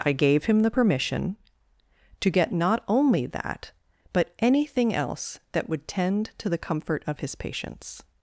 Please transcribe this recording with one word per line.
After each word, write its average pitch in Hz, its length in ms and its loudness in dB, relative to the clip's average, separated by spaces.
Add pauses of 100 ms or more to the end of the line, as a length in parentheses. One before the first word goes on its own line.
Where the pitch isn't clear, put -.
I 147 80 2
gave 143 340 4
him 214 160 4
the 220 100 2
permission 165 680 0 (840)
to 190 100 2
get 175 220 2
not 175 360 0
only 220 380 2
that, - 440 -8 (420)
but - 280 0
anything 254 540 2
else - 460 -6 (120)
that - 160 -2
would 160 200 -4
tend 196 500 -2
to - 100 -6
the 170 100 0
comfort 156 480 -4
of 151 140 -4
his - 140 -6
patients. - 680 -10 (180)